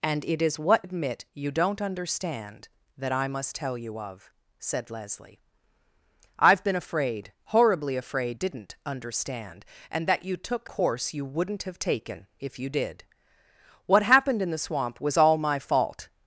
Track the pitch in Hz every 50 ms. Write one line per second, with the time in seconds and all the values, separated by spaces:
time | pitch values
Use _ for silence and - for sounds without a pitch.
0 | - 156 151 151 - - 165 151 165 160 147 - 156 165 220 - - 185 185 175
1 | 156 131 117 - - _ _ 143 139 143 139 160 170 196 208 202 208 196 190 180
2 | 180 165 - - - 175 143 117 107 104 104 104 107 - _ _ _ _ _ 139
3 | 135 131 131 131 135 135 135 135 135 - - - 156 135 127 120 117 113 107 110
4 | 107 98 95 95 - - _ _ _ _ _ _ - - - 127 113 - 117 113
5 | 104 104 - - 101 101 98 _ _ _ _ _ _ _ _ _ _ _ _ _
6 | _ _ _ _ _ _ _ - - 170 196 185 - 202 185 180 - - - 156
7 | 143 127 117 104 101 - _ _ _ - - 220 240 226 196 151 147 143 131 127
8 | 127 - - 135 123 123 120 113 185 190 - 117 101 - - _ _ 147 139 127
9 | 123 120 - - - - 131 117 107 95 85 95 - - - - - - - 160
10 | 165 170 185 - - 185 185 180 - - 240 233 _ - - - 185 143 117 123
11 | - - - 147 139 135 135 160 180 180 208 196 - 190 175 - - 190 147 110
12 | _ - 101 85 95 _ _ _ 135 135 - - 127 135 135 143 123 90 78 -
13 | - _ _ _ _ _ _ _ _ _ _ _ _ - - _ _ - 185 214
14 | 208 202 254 269 269 277 247 208 196 175 160 156 - - 160 143 127 120 120 -
15 | 139 147 139 165 156 156 160 156 151 151 143 139 - - 151 131 113 - - -
16 | - - _ _ _